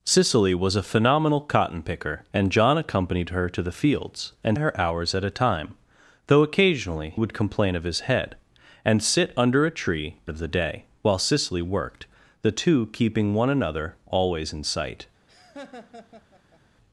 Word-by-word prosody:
Cicely 110 - +5
was 95 +2 0
a 105 - +2
phenomenal 145 +9 +3
cotton 85 - 0
picker, - - -7
and 100 -1 +1
John 115 - +5
accompanied 95 - -2
her 90 -1 -2
to 90 - -5
the 90 -1 -6
fields 145 -2 -2
and 110 +2 +1
her 155 +1 -1
hours 85 +1 0
at 95 +1 -1
a 100 - -6
time, 110 -12 0 0.5
though 145 +1 +8
occasionally 125 - +1
would 110 -2 -3
complain 105 -3 -1
of 85 - -4
his 85 -2 -2
head, - - -1 0.5
and 110 -1 +3
sit 175 +10 +3
under 125 +5 +4
a 165 - -3
tree 80 - -4
of 75 - -9
the 85 - -6
day 75 - -3 0.2
while 100 -4 +2
Cicely 145 -5 +1
worked, 95 +3 -6 0.4
the 110 - +2
two 155 -11 +2
keeping 110 -3 0
one 115 +4 +2
another 140 -3 -2
always 90 -4 -1
in 75 -1 -10
sight. 75 - -4
105 Hz, 160 wpm, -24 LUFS, 90-135 Hz, 0.5 s, though